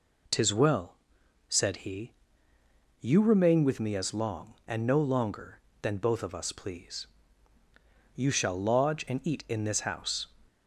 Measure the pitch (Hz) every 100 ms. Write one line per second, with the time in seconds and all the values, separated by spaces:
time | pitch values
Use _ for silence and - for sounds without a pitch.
0 | _ _ _ - 110 101 151 120 87 _
1 | _ _ _ _ _ - 104 98 104 95
2 | 120 _ _ _ _ _ _ _ _ _
3 | 113 170 220 208 175 165 139 117 110 98
4 | 92 104 110 82 98 - - 113 117 143
5 | 143 131 110 98 - - _ _ 113 101
6 | 117 113 95 87 - - 101 87 - -
7 | - _ _ _ _ _ _ _ _ _
8 | _ - 135 - 101 92 101 123 143 156
9 | - 127 175 139 - 110 107 101 107 78
10 | - - - _ _ _